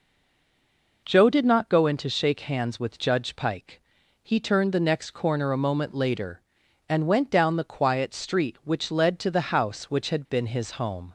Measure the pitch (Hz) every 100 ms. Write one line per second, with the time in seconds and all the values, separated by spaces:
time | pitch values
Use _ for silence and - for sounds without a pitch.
0 | _ _ _ _ _ _ _ _ _ _
1 | - 185 226 294 247 226 220 170 156 147
2 | 139 - 147 147 - 135 120 117 120 -
3 | - 127 120 - 123 95 - - _ _
4 | _ _ - 220 - 196 196 185 165 160
5 | - - 165 147 139 131 139 147 147 139
6 | 131 113 95 87 _ _ _ _ _ 156
7 | 156 214 277 185 160 165 156 - 135 131
8 | 135 - - 190 139 - 147 160 - 160
9 | 165 180 196 175 147 156 110 - - 143
10 | - 156 143 127 120 123 110 - 113 92
11 | 87